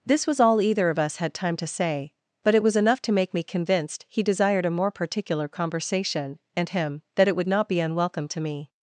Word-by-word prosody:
This 295 +3 +3
was 300 -3 -1
all 225 -3 +6
either 205 -3 +3
of 165 - -2
us 150 -1 -1
had 165 -2 -3
time 175 -4 -2
to 165 - -5
say; 150 -4 -3 0.3
but 215 +1 +5
it 220 - +5
was 220 -1 +3
enough 225 +5 +4
to 225 - -1
make 185 -2 +1
me 170 -2 -1
convinced 170 -3 -2
he 220 - -2
desired 200 -2 +2
a 175 - +1
more 180 +4 0
particular 170 -4 -4
conversation, 165 -2 -3 0.2
and 175 0 -1
him, 155 -5 -3
that 195 0 +6
it 195 - +2
would 180 0 -2
not 210 +3 +1
be 185 -2 +1
unwelcome 165 -1 -2
to 160 - -5
me. 150 -2 -7
180 Hz, 230 wpm, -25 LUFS, 160-205 Hz, 0.3 s, all